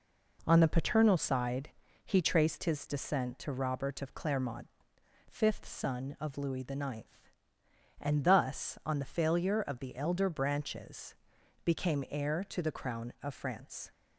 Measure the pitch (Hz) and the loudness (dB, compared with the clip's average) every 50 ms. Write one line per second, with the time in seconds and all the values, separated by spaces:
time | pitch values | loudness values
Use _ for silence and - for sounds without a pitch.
0 | _ _ _ _ _ _ _ - - 160 165 165 170 156 - - - - - 220 | _ _ _ _ _ _ _ -8 2 6 8 8 8 8 6 4 4 4 4 6
1 | 226 220 190 160 - - 143 127 123 123 123 135 139 - _ - _ _ _ _ | 6 8 6 4 2 0 0 0 0 0 -2 -4 -6 -8 _ -20 _ _ _ _
2 | _ - - 190 165 - - 165 151 165 - - - 170 156 147 - - 143 135 | _ 2 2 2 4 4 4 4 4 4 0 -2 -2 -2 -2 -2 -4 -6 -6 -6
3 | - - 151 135 127 123 120 - - - 135 127 131 127 127 131 139 139 139 - | -4 -2 -2 -2 -2 -2 -6 -6 -6 -6 -2 -2 -2 -2 -2 -2 -4 -4 -4 -4
4 | 139 - - - - 160 143 131 131 120 113 113 - - _ _ _ _ _ _ | -8 -8 -8 -6 -4 -2 0 0 -2 -2 -4 -8 -12 -14 _ _ _ _ _ _
5 | _ _ _ _ _ - - - 220 214 208 - - - - - - 143 127 123 | _ _ _ _ _ -20 -2 2 2 2 2 0 -8 -12 -10 -4 -4 -2 -2 -2
6 | 131 139 143 _ 151 151 135 143 143 139 131 127 127 123 135 143 143 139 117 113 | -6 -8 -6 _ -6 -6 -4 -4 -4 -2 -2 -4 -4 -4 -4 -4 -4 -4 -6 -8
7 | - _ _ - _ - _ _ _ _ _ _ _ _ _ _ _ _ _ - | -12 _ _ -20 _ -20 _ _ _ _ _ _ _ _ _ _ _ _ _ -6
8 | - 147 147 147 131 175 190 180 120 127 - - - - - - _ - 151 143 | -2 0 0 2 6 6 6 6 4 0 -6 -8 -10 -12 -12 -8 _ -4 -2 -2
9 | 131 - - - 160 160 165 175 175 190 202 220 - - 135 - 135 127 - 123 | -4 -2 -2 0 2 2 2 2 0 0 0 0 -2 -4 -6 -6 -8 -10 -6 -4
10 | 143 165 180 175 196 190 156 - 135 143 143 147 147 - - 107 101 - - - | -2 -2 0 0 0 -2 0 0 0 0 0 -2 -2 -6 -10 -10 -12 -12 -14 -16
11 | - - - _ _ _ _ _ _ _ _ _ _ - 165 - - 180 151 143 | -16 -16 -18 _ _ _ _ _ _ _ _ _ _ 0 0 2 0 0 0 0
12 | 135 - - 147 143 147 151 170 196 - - - 151 151 - - - 131 117 117 | -2 -2 -4 -2 -2 0 -2 -2 -4 -4 -6 -4 -4 -2 -4 -2 -4 -4 -4 -2
13 | 117 120 - _ - 143 - - - 131 113 - 139 - - - - - _ _ | -6 -6 -8 _ -8 -8 -8 -4 -6 -6 -6 -6 -12 -14 -14 -16 -16 -16 _ _
14 | _ _ _ | _ _ _